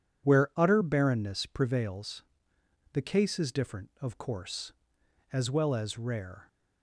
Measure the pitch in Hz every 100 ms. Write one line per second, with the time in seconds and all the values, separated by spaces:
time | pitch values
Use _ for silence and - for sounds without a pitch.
0 | _ _ 139 139 143 - 175 214 170 143
1 | 139 120 101 95 - - 127 127 110 95
2 | 107 - _ _ _ _ _ _ _ 147
3 | - 196 208 - 143 139 123 101 104 _
4 | 131 - - 101 87 - - _ _ _
5 | _ _ _ 135 123 147 151 120 107 117
6 | 117 113 92 - - _ _ _